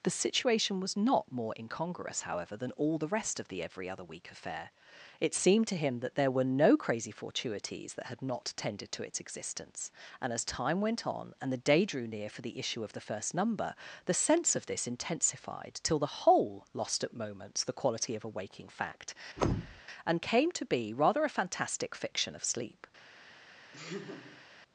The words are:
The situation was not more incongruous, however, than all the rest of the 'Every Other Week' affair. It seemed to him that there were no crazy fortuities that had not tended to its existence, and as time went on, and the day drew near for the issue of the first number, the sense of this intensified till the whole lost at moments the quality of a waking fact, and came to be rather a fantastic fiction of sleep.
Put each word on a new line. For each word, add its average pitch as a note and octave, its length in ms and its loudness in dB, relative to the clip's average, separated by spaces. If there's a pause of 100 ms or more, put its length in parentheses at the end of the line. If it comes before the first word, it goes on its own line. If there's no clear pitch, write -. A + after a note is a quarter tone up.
The - 60 2
situation A3+ 680 2
was - 180 -2
not A3+ 340 2
more A2+ 280 -2
incongruous, D#3+ 600 -6
however, F2+ 360 -4
than B2+ 140 -4
all D#3 260 2
the D3+ 100 -2
rest G#3 320 -2
of A2+ 100 -8
the F#2 120 -4
'Every F2+ 260 -6
Other F#2 160 -8
Week' E2 280 -14
affair. - 400 -8 (480)
It - 160 2
seemed G#3+ 320 6
to F#3+ 100 -2
him C3+ 220 0
that B2+ 160 -4
there C#3 160 4
were B2+ 120 4
no C#3 320 8
crazy A#2 360 -2
fortuities G#2 800 -6
that - 140 -8
had B2+ 160 -8
not B2+ 320 -4
tended - 380 -4
to A2 100 -6
its A2 160 -8
existence, - 720 -10 (280)
and A#2+ 140 -4
as A2+ 100 -2
time D3 380 0
went A3 240 -2
on, A2+ 340 -4
and C3+ 140 0
the C3 40 0
day D3 280 6
drew B2+ 220 -4
near G#2+ 240 -6
for - 100 -12
the A#2+ 160 -6
issue A#2+ 260 -4
of G#2 100 -8
the - 80 -10
first - 340 -4
number, G3 400 0 (300)
the F#3 80 2
sense - 420 4
of - 100 -2
this - 220 -4
intensified - 960 -4
till D#3 160 4
the - 260 -2
whole A#2+ 480 8
lost - 300 -2
at - 100 -6
moments G#2 500 -6
the - 140 -4
quality A2+ 380 0
of G#2+ 80 -8
a A2+ 60 -6
waking G2+ 400 -8
fact, - 440 -8 (960)
and E3+ 160 2
came D4 300 4
to - 120 -4
be A#2 260 0
rather E3+ 320 4
a D4 120 -2
fantastic - 580 -2
fiction - 420 -4
of - 80 -8
sleep. - 440 -4 (1900)